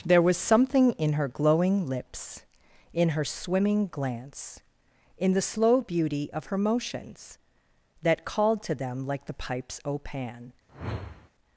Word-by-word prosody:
There 175 -1 +7
was 175 0 +4
something 255 +3 +5
in 155 -4 0
her 145 -1 0
glowing 165 +8 +2
lips, 130 -1 -7 0.5
in 170 0 +2
her 155 -1 -1
swimming 200 +7 0
glance, 135 -4 -7 0.6
in 190 +1 +2
the 195 0 +2
slow 225 +5 +4
beauty 160 - -2
of 155 - -7
her 195 - -4
motions, 235 +4 -3 0.6
that 165 -2 +2
called 215 0 +1
to 165 - -3
them 130 -1 -6
like 140 -1 -5
the - - -8
pipes 125 0 -8
o' 145 0 -3
Pan. 125 -3 -10
170 Hz, 140 wpm, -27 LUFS, 140-205 Hz, 0.6 s, There